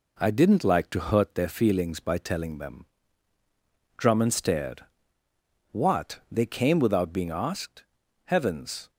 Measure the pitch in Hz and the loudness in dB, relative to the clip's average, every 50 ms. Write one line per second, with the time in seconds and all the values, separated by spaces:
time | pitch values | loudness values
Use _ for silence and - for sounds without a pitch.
0 | _ _ _ - 87 110 107 113 165 190 214 175 - 98 87 87 82 _ - 92 | _ _ _ -2 -2 -2 2 4 4 6 6 4 4 2 2 2 0 _ -6 -6
1 | 80 78 101 104 101 _ _ - 87 87 - - 117 110 98 92 87 85 82 - | -2 2 2 2 2 _ _ -4 -4 -4 0 2 2 2 2 2 -2 -4 -6 -6
2 | _ - 85 87 _ - 92 82 82 80 78 71 71 69 64 71 - _ _ _ | _ -4 -4 -4 _ -4 -4 -4 -4 -6 -8 -10 -12 -12 -14 -16 -20 _ _ _
3 | _ _ _ _ _ _ _ _ _ _ _ _ _ _ _ _ _ _ _ - | _ _ _ _ _ _ _ _ _ _ _ _ _ _ _ _ _ _ _ 2
4 | - 120 110 110 113 117 - - - - 87 76 69 64 62 - - _ _ _ | 2 4 4 4 2 0 -2 -2 -2 0 -2 0 -2 -6 -10 -14 -18 _ _ _
5 | _ _ _ _ _ _ _ _ _ _ _ _ _ _ - 101 139 185 160 87 | _ _ _ _ _ _ _ _ _ _ _ _ _ _ -6 -2 0 0 0 -2
6 | 73 - - - _ _ - 107 117 - - - 120 139 165 175 127 107 98 90 | -6 -10 -16 -18 _ _ -2 -2 -2 -2 -2 -2 2 2 4 4 2 2 2 0
7 | 90 82 85 92 90 85 80 85 110 147 196 - - - _ - _ _ _ _ | 0 0 -2 -6 -4 -4 -4 -4 -4 -6 -6 -10 -12 -16 _ -20 _ _ _ _
8 | _ _ _ _ _ - 180 185 139 101 82 71 62 - - - - _ _ | _ _ _ _ _ -2 -2 0 0 -2 -4 -4 -12 -12 -14 -14 -16 _ _